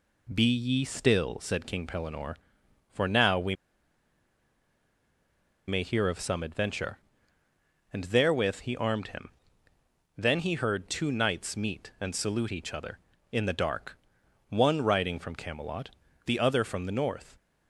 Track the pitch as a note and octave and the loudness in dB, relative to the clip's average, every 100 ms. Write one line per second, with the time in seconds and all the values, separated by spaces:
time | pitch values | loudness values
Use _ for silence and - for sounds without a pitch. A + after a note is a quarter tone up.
0 | _ _ - F#2+ A#2 A#2+ B2 C3 C3 - | _ _ -6 2 4 4 0 0 -2 2
1 | C3 G2+ C#2 - - F2 - F#2 E2 F2 | 4 4 2 -6 -2 -2 -2 -6 -4 -6
2 | D#2+ D2+ D2 - _ _ _ _ _ - | -6 -6 -8 -10 _ _ _ _ _ -2
3 | F#2+ A2+ A2 F#2 F#2 F#2+ _ _ _ _ | 2 6 6 4 0 -4 _ _ _ _
4 | _ _ _ _ _ _ _ _ _ _ | _ _ _ _ _ _ _ _ _ _
5 | _ _ _ _ _ _ - F#2+ F2 A2+ | _ _ _ _ _ _ -2 -2 2 2
6 | G2 E2+ - F2+ D#2+ D#2+ G#2 - - - | 2 0 -2 -4 -4 -2 -2 -2 -8 -8
7 | _ _ _ _ _ _ _ _ _ G#2+ | _ _ _ _ _ _ _ _ _ -8
8 | F2 A#2 D3+ C#3+ G2 - - B2 A2 A2 | 2 4 4 4 0 0 -6 -2 0 0
9 | F#2+ - - _ _ _ _ _ _ _ | -4 -12 -14 _ _ _ _ _ _ _
10 | _ - A2+ D#3 F3+ D3+ A#2 G2+ F#2 - | _ -2 0 2 0 0 0 0 -4 -4
11 | D#3 A#2+ A2 E2+ - G#2+ G#2 - - - | -2 2 0 0 -6 -4 -4 -4 -14 -8
12 | F#2+ - G#2+ A2 A2+ F2+ - D#2+ - - | -6 -2 -2 -2 -4 -6 -8 -8 -10 -14
13 | _ _ _ A#2 G#2+ F2 E2+ A#1 - - | _ _ _ -2 0 0 -2 -2 -8 -20
14 | _ _ _ _ _ G#2 C3+ D#3+ A2 G2 | _ _ _ _ _ 4 4 4 4 4
15 | F2+ E2+ - E2+ F2 D2+ D2 E2+ C3 _ | 2 -4 -6 -8 -8 -8 -6 -8 -10 _
16 | _ _ - A#2+ B2 C3 A2 F#2+ F#2 G#2+ | _ _ -2 2 4 2 0 -4 -4 -2
17 | C#3+ F2+ - - _ _ | -2 -4 -14 -20 _ _